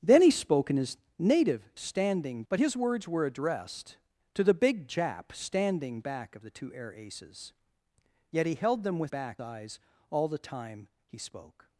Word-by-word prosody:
Then 270 +9 +10
he 345 -3 +11
spoke 150 - +2
in 140 - +2
his 130 -1 -3 0.2
native 285 - +3
standing, 170 - -2
but 190 - 0
his 280 -2 +2
words 240 -6 -1
were 165 -2 0
addressed 140 +5 -5 0.4
to 200 - +2
the 205 +1 +7
big 220 - +1
Jap 170 +5 -4
standing 170 - -2
back 130 -1 -8
of 105 - -19
the 110 - -16
two 135 - -13
air 115 -4 -11
aces. 105 -3 -14 0.8
Yet 165 0 +1
he 165 - 0
held 225 +3 0
them 190 -4 -2
with 155 -3 -4
back 135 -4 -8
eyes 110 -3 -12 0.3
all 150 +1 0
the 155 -1 -5
time 115 -8 -12 0.2
he - - -17
spoke. - - -14
155 Hz, 180 wpm, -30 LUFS, 125-200 Hz, 0.8 s, he